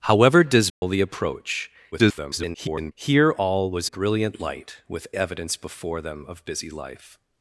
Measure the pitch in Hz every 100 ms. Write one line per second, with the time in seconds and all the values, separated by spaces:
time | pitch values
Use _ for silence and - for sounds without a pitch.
0 | - 107 123 165 160 123 98 _ 92 95
1 | 95 - 85 65 - - - _ _ 80
2 | 107 80 71 73 87 85 78 78 78 -
3 | - 143 156 - 95 95 95 87 85 90
4 | 101 107 107 - 80 67 - - _ 82
5 | - 95 92 87 82 - 80 - 87 82
6 | 78 76 73 85 - 76 80 76 67 60
7 | - _ _ _